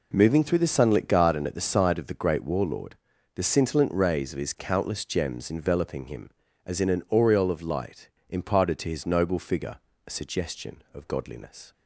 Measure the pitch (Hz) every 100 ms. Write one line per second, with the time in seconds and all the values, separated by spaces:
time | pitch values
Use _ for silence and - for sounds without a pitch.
0 | _ 98 107 147 147 170 165 - 117 104
1 | - 92 82 78 73 - - 107 92 87
2 | 73 - 85 78 65 90 95 52 50 -
3 | _ _ _ - 92 143 131 147 139 92
4 | 92 78 69 69 71 - - 92 - 107
5 | - 90 71 62 - 82 80 87 82 71
6 | 65 65 - _ _ _ - 90 95 90
7 | - 110 117 104 92 78 82 73 62 -
8 | - _ _ 92 - 101 90 78 - 80
9 | 87 87 87 90 - 87 55 - _ _
10 | - - 73 92 85 - - - _ 73
11 | 73 67 62 57 53 - - _